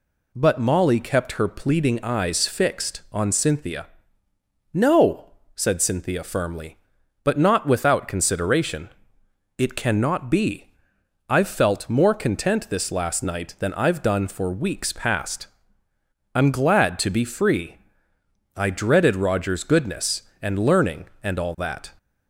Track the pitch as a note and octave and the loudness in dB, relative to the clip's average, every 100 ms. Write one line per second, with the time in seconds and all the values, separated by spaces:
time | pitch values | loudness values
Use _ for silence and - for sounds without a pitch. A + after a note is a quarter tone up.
0 | _ _ _ B2 D3+ C3+ A#2 E3 F3 A#2 | _ _ _ 2 2 2 2 4 4 2
1 | - C3 - - G#2 - C#3 E3 C#3+ A#2 | 2 -2 -2 -4 -4 -2 -2 0 0 0
2 | A2 A#2+ F2 E2+ - - F#3 - - - | -2 -2 -2 -2 -4 0 -2 -2 -10 -10
3 | - G#2+ G#2 - D3+ D3 F2 D2 - _ | -8 -2 0 2 0 0 -4 -10 -12 _
4 | _ _ _ _ _ _ _ E3 B3+ E4 | _ _ _ _ _ _ _ 0 4 6
5 | A2 - - _ _ - - F2+ - F2+ | 6 2 -14 _ _ -4 -2 0 -2 -2
6 | - F2+ - F#2+ E2+ E2+ D#2 - _ _ | -4 -6 -4 -6 -4 -8 -12 -18 _ _
7 | _ _ - C#3+ F3+ A3+ D3 B2 C#3+ B2+ | _ _ -2 2 2 2 2 2 2 0
8 | - G2 - E2+ E2+ D3 D#3+ D2+ E2+ _ | -2 -2 -2 0 0 0 0 -8 -12 _
9 | _ _ _ _ _ - B2+ - B2+ G#2+ | _ _ _ _ _ -4 -4 -2 0 2
10 | B2 F3 B2 E3 G3 - _ _ _ _ | 0 -2 0 0 0 -4 _ _ _ _
11 | _ _ - D3 G3 - A2+ G2 - A#2+ | _ _ 0 0 2 2 2 2 0 2
12 | F#3+ - A#2+ G2 F#3 A3 - F#2+ - F#2 | 2 2 -2 0 0 0 -2 -6 -2 -4
13 | E2+ - F#2+ F2 F2 - G2 F#2 C#3 E3+ | -2 -4 -4 -6 -10 -6 -6 0 -2 0
14 | A2 G2+ G2 - F#2 F#2+ F#3 - - - | 0 0 -2 -4 -6 -2 -4 -4 -6 -4
15 | A#2+ F#2 - - - _ _ _ _ _ | -2 -2 -4 -12 -14 _ _ _ _ _
16 | _ _ _ B2 C#3 B2+ C#3 G3+ G2+ F2+ | _ _ _ 2 2 4 4 4 4 0
17 | G2 G2+ A#2+ - G#3 A2+ E2+ - _ _ | -2 -2 -2 0 0 0 -4 -18 _ _
18 | _ _ _ _ _ - G2 F#2 G#2 E3+ | _ _ _ _ _ -4 -4 -2 2 4
19 | D#3+ F#2+ F#2+ F#2+ F#2 F2+ - D#3+ B2 - | 4 2 0 0 -2 -4 2 0 0 -6
20 | - - _ _ G#2 G2 A#2 F#3 A2 D#2 | -6 -6 _ _ -4 0 2 4 2 -4
21 | - - G#2 F2+ F2 E2+ E2+ - - _ | -16 -8 -4 -2 -4 -4 -6 -8 -14 _
22 | _ _ | _ _